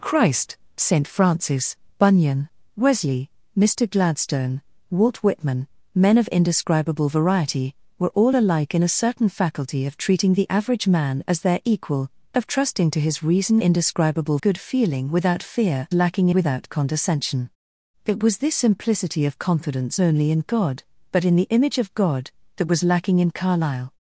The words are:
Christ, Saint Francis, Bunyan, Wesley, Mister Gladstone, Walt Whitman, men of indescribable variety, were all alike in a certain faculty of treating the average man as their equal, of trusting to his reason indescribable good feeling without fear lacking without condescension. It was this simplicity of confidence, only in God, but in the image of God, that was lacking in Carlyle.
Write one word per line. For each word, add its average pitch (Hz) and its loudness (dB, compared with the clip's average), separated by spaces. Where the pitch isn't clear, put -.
Christ, - 0
Saint 147 0
Francis, 165 0
Bunyan, 160 2
Wesley, 165 0
Mister 214 2
Gladstone, 143 -2
Walt 208 0
Whitman, 139 -2
men 196 6
of 233 2
indescribable 160 0
variety, 156 -2
were 180 -2
all 247 2
alike 180 0
in 170 2
a 175 0
certain 233 0
faculty 143 -4
of 143 -8
treating 185 2
the 190 0
average 214 -2
man 143 0
as 175 -2
their 180 0
equal, 151 -2
of 240 -2
trusting 233 0
to 156 -2
his 151 -2
reason 190 2
indescribable 160 0
good 196 0
feeling 147 -2
without 175 0
fear 160 -2
lacking 180 2
without 165 0
condescension. 143 -2
It 202 -2
was 220 0
this 302 -2
simplicity 196 0
of 143 -4
confidence, 139 -2
only 156 2
in 160 0
God, 170 -2
but 175 0
in 175 4
the 180 2
image 247 0
of 233 -4
God, 147 -2
that 165 -2
was 170 0
lacking 175 2
in 175 2
Carlyle. 156 -2